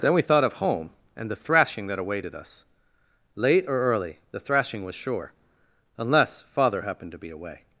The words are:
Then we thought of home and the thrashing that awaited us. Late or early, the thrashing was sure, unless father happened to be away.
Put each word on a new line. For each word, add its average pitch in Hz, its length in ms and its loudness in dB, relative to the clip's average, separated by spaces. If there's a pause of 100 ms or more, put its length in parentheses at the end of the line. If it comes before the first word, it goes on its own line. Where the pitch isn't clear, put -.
Then 147 120 4
we 175 100 4
thought 151 200 6
of 120 100 0
home 92 360 -2 (260)
and 110 140 -8
the 110 60 -4
thrashing 143 520 2
that 95 120 -4
awaited 92 340 -4
us. - 320 -16 (720)
Late 143 320 4
or 135 140 -2
early, 107 380 0 (120)
the 104 80 -8
thrashing 127 440 0
was 92 120 -8
sure, 101 360 -6 (680)
unless 127 440 2
father 117 400 0
happened 92 300 -10
to 85 60 -14
be 85 120 -14
away. 80 320 -14 (180)